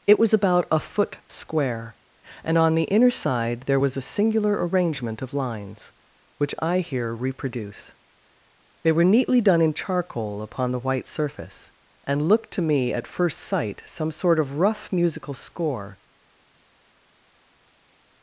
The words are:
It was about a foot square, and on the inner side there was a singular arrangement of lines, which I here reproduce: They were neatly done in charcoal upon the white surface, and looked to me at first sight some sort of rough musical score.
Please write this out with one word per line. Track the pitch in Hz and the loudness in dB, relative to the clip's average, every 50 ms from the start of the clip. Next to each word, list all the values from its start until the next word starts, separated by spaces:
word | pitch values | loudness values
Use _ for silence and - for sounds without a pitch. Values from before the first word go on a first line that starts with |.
| _ | _
It | - 214 - | 6 6 6
was | 226 202 226 | 6 4 4
about | 196 - 185 180 180 - - | 4 4 4 4 2 2 2
a | 160 151 | 0 -2
foot | - - - - 196 - - - _ _ | -2 -2 -2 -2 -2 -2 -4 -18 _ _
square, | - - - - 160 156 143 127 117 113 113 113 - _ _ _ _ _ _ - - - - | -14 -14 -10 -4 -2 -2 0 0 -2 -6 -8 -12 -14 _ _ _ _ _ _ -20 -20 -10 -4
and | - 165 | 0 2
on | 165 160 160 160 | 4 4 4 4
the | 165 165 | 2 0
inner | - 190 220 247 247 | 2 4 4 4 4
side | - - - 151 131 120 113 117 120 120 - | 2 2 -2 0 0 0 0 -2 -2 -4 0
there | - 135 135 | 0 2 2
was | 135 135 - | 2 0 0
a | 139 127 - | -4 -6 -4
singular | - - 208 226 214 220 208 208 208 - 180 | -2 0 0 2 2 2 0 0 0 0 0
arrangement | 175 180 185 180 170 151 - 123 113 110 - | 0 2 2 2 2 0 -2 -4 -4 -4 -6
of | 135 123 - | -6 -4 -4
lines, | 143 135 123 113 107 101 98 104 - - - _ _ _ _ _ _ _ _ _ _ | -4 -2 -2 -4 -6 -8 -10 -12 -14 -16 -20 _ _ _ _ _ _ _ _ _ _
which | 147 139 - - | -4 -4 -2 -4
I | 165 165 180 185 | -2 0 0 0
here | 165 - 135 123 120 113 117 | -2 -2 -4 -4 -2 -2 -4
reproduce: | 113 123 131 135 - - 131 117 120 107 101 101 - - - - _ _ _ _ _ _ _ _ _ _ _ _ _ _ _ _ _ | -2 -4 -4 -4 -4 -6 -6 -4 -6 -8 -8 -12 -14 -18 -18 -20 _ _ _ _ _ _ _ _ _ _ _ _ _ _ _ _ _
They | - 165 | 0 2
were | 156 165 170 | 4 6 6
neatly | 185 202 240 262 - 254 247 | 6 6 4 4 4 2 4
done | 196 202 175 165 | 4 4 4 4
in | 165 156 151 | 4 2 0
charcoal | - - - 185 180 170 - - 120 110 104 104 104 | -2 -4 -2 -2 -2 -2 -2 -4 -4 -4 -4 -4 -6
upon | 107 107 - - 127 123 | -8 -8 -4 -2 -2 0
the | 127 123 | -2 -2
white | 113 131 131 131 - | -2 -2 -2 -2 -4
surface, | - - - 151 139 - - 85 95 - - - - _ _ _ _ _ _ _ | -6 -4 -4 -4 -4 -4 -10 -12 -12 -14 -18 -18 -20 _ _ _ _ _ _ _
and | - 143 147 | -2 -2 0
looked | 151 165 208 226 - _ | 4 2 2 2 2 _
to | - - | -4 -2
me | 170 156 151 135 127 123 - | 0 2 2 2 2 0 -2
at | 117 - | -4 -6
first | - - - 180 165 - - | -8 -2 0 0 0 0 -6
sight | - - 202 170 123 104 95 - - | -6 -4 -2 -2 -2 -2 -6 -8 -14
some | - - - 156 160 | -18 -8 -6 -6 -6
sort | 151 - - 175 165 156 | -4 -2 2 2 2 2
of | 151 131 139 147 | 0 -2 -2 0
rough | 175 214 220 - - - | 0 0 0 -4 -6 -4
musical | - 175 170 170 147 - - - 135 | 0 2 2 0 0 -4 -8 -10 -10
score. | - - - _ - 170 156 131 107 98 101 101 _ _ _ _ _ _ _ _ _ _ _ _ _ _ _ _ _ _ _ _ _ _ _ _ _ _ _ _ _ _ _ _ _ _ _ _ _ _ _ _ _ _ _ _ _ | -10 -10 -14 _ -4 -4 -2 -2 -4 -6 -10 -12 _ _ _ _ _ _ _ _ _ _ _ _ _ _ _ _ _ _ _ _ _ _ _ _ _ _ _ _ _ _ _ _ _ _ _ _ _ _ _ _ _ _ _ _ _